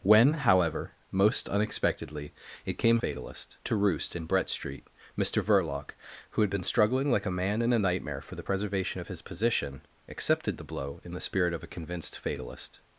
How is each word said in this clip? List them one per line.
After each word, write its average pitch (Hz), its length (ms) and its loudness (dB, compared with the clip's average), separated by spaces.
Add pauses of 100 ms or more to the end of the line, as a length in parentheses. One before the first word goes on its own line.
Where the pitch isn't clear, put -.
When, 110 300 8
however, 92 600 2 (180)
most 98 360 4
unexpectedly, 82 840 -2 (320)
it 92 140 -4
came 117 200 4
fatalist 69 680 -4
to 117 120 -2
roost 98 400 2
in 80 100 -4
Brett 92 240 2
Street, - 380 -8 (300)
Mister 98 260 2
Verloc, 82 460 2 (420)
who 110 100 0
had 101 80 4
been 95 140 -2
struggling 127 480 2
like 107 140 0
a 95 60 0
man 95 300 0
in 120 120 2
a 113 60 2
nightmare 87 420 -2
for - 140 -10
the 85 140 -6
preservation 98 540 -2
of 87 60 -8
his 90 160 -8
position, 80 640 -2 (200)
accepted - 520 0
the 85 40 -10
blow 76 400 -6
in 85 100 -8
the 87 80 -4
spirit 90 340 0
of 80 80 -6
a 85 100 -12
convinced 85 460 -6
fatalist. 67 640 -6 (180)